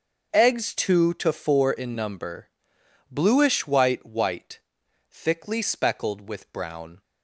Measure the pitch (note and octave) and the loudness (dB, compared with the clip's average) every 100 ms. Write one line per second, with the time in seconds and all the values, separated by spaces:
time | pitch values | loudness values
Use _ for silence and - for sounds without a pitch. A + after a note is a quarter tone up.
0 | _ _ _ G3+ A#3+ A#3+ A3 - - F3+ | _ _ _ 4 4 2 -8 -6 2 4
1 | E3+ E3+ E3+ - - C#3 C3+ - B2 A#2 | 2 0 -4 -2 0 2 2 -2 -6 -4
2 | G#2+ F#2+ F2 E2+ - _ _ _ _ _ | -6 -6 -10 -10 -16 _ _ _ _ _
3 | _ C3 F3+ C4 C#4+ - - C#3 B2+ B2+ | _ 0 2 4 2 0 0 2 2 0
4 | A#2 A2 G2+ F2+ _ - _ _ _ _ | -6 -2 -2 -2 _ -20 _ _ _ _
5 | _ - E3 E3 - A3+ G#3+ - B2+ - | _ -6 -4 -4 -4 -4 -4 -2 -2 -2
6 | A2 G2+ G2+ G#2 - F#2+ E2+ E2 E2 F2+ | -6 -6 -10 -12 -10 -8 -8 -8 -14 -18
7 | _ _ | _ _